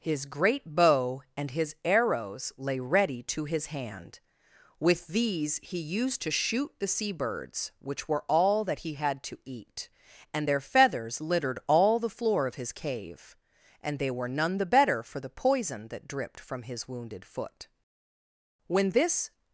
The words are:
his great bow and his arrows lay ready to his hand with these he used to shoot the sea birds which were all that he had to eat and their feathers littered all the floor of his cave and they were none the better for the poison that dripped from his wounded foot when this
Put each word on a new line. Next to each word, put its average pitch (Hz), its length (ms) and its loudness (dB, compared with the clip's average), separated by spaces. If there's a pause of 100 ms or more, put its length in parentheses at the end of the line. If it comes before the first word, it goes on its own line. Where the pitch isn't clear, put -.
his 143 240 -2
great 147 500 0
bow 135 460 6 (160)
and 143 140 -4
his 151 240 -2 (100)
arrows 147 720 0
lay 135 220 -2
ready 135 420 2
to - 240 -4
his 151 220 -2
hand 110 520 -10 (600)
with 170 260 2
these 175 540 0
he - 180 -6
used 202 460 -4
to 156 80 -4
shoot - 480 -2
the 196 80 -2
sea 208 240 -2
birds 107 640 -6
which - 320 -8
were 147 140 0
all 196 400 4
that 180 160 -4
he 156 160 -6
had 139 260 -2
to - 240 -10
eat - 440 -12 (440)
and 151 140 -2
their 143 160 2
feathers 156 580 4
littered 156 480 0
all 196 320 6
the 220 160 -4
floor 202 320 2
of - 80 -6
his 123 160 -8
cave 110 640 -8 (460)
and 147 180 -4
they 135 100 0
were 123 200 -4
none 156 260 0
the 190 100 0
better 180 380 4
for - 160 -10
the 131 160 -10
poison 151 540 -2
that - 180 -12
dripped 139 320 -8
from 127 220 -10
his 117 260 -10
wounded 117 380 -10
foot - 420 -10 (1000)
when 190 240 2
this 311 400 2 (220)